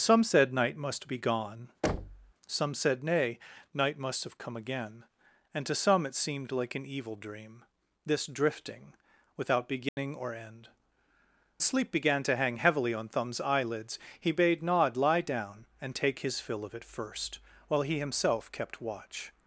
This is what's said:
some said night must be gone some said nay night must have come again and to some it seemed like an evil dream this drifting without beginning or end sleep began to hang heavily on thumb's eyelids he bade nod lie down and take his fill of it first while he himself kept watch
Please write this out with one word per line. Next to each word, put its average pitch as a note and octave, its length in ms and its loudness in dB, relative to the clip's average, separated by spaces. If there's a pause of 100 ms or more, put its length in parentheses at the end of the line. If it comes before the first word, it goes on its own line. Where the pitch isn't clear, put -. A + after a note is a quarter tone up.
some A3+ 220 8
said C#3+ 280 6
night B2+ 260 2
must C#3+ 300 -6
be B2+ 120 -6
gone A2+ 500 -2 (760)
some D3 260 -2
said C3 300 2
nay D3 340 2 (380)
night C#3+ 240 0
must C3 240 -4
have - 160 -12
come A#2+ 180 -8
again A2+ 480 -8 (480)
and C#3+ 140 -4
to D3+ 80 -2
some F3+ 320 4
it C3 80 -10
seemed C#3 360 -6
like B2 240 -2
an C3+ 120 -6
evil B2+ 280 -8
dream G#2+ 480 -14 (440)
this D3+ 180 0
drifting C3+ 680 -2 (420)
without B2 320 0
beginning C#3 460 -4
or B2 180 -6
end A2+ 360 -14 (920)
sleep - 300 0
began C#3+ 320 4
to C3 140 2
hang B2 200 2
heavily B2 380 4
on A2 140 -4
thumb's A#2+ 320 -2
eyelids A#2+ 580 -2 (200)
he E3+ 120 2
bade E3+ 320 4
nod E3 340 2
lie D#3 240 4
down A2+ 460 -4 (160)
and C3 120 -8
take C#3 260 0
his C3 200 -4
fill G#2+ 240 -6
of G2+ 80 -10
it A#2 120 -12
first - 540 -10 (300)
while D3 140 2
he D3 160 -2
himself C#3 520 0
kept - 300 -8
watch - 520 -10 (140)